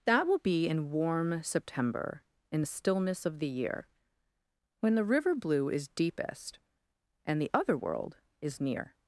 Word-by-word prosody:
That 240 Hz, +9 st, +6 dB
will 385 Hz, 0 st, +5 dB
be 170 Hz, -, +2 dB
in 155 Hz, -3 st, -1 dB
warm 165 Hz, +1 st, +1 dB
September, 130 Hz, -7 st, -2 dB, 0.3 s
In 155 Hz, -, +1 dB
the 155 Hz, -, +2 dB
stillness 185 Hz, +3 st, 0 dB
of 155 Hz, -3 st, -2 dB
the 155 Hz, -, -1 dB
year, 130 Hz, -2 st, -3 dB, 0.9 s
When 220 Hz, 0 st, +4 dB
the 220 Hz, -, +4 dB
river 300 Hz, -, +4 dB
blue 150 Hz, -, +1 dB
is 145 Hz, 0 st, -2 dB
deepest 175 Hz, -, -3 dB, 0.7 s
And 155 Hz, -2 st, +1 dB
the 145 Hz, -, -1 dB
other -, -, +4 dB
world -, -, -4 dB, 0.2 s
is 145 Hz, -2 st, -5 dB
near. 135 Hz, -2 st, -3 dB
165 Hz, 160 wpm, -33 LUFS, 150-200 Hz, 0.9 s, That